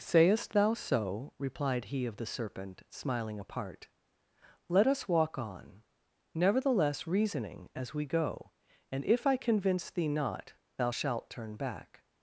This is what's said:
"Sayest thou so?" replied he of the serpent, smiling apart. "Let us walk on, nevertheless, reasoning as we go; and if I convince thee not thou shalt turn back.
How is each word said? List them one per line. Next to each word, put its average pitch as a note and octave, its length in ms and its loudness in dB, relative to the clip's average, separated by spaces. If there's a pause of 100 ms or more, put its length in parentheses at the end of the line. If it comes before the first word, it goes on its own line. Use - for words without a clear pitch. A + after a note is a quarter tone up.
"Sayest F3+ 500 4
thou G#3 200 4
so?" A2+ 640 -2
replied C3+ 480 -2
he B2+ 220 -2
of G#2+ 80 -6
the A2+ 100 -6
serpent, G2 640 -8
smiling A2+ 500 -4
apart. G2+ 500 -8 (760)
"Let F#3+ 200 6
us C4+ 200 0
walk D#3+ 300 2
on, G#2 460 -8 (500)
nevertheless, F#3+ 720 2
reasoning D3 720 -2
as C3 180 -6
we D3+ 120 -2
go; D3+ 460 -2 (400)
and C3+ 140 -4
if A#3+ 220 2
I C4+ 100 4
convince F#3+ 540 0
thee E3 160 0
not D3 460 -2 (240)
thou B2 140 2
shalt A#2+ 400 -2
turn A2 280 -8
back. - 480 -8 (180)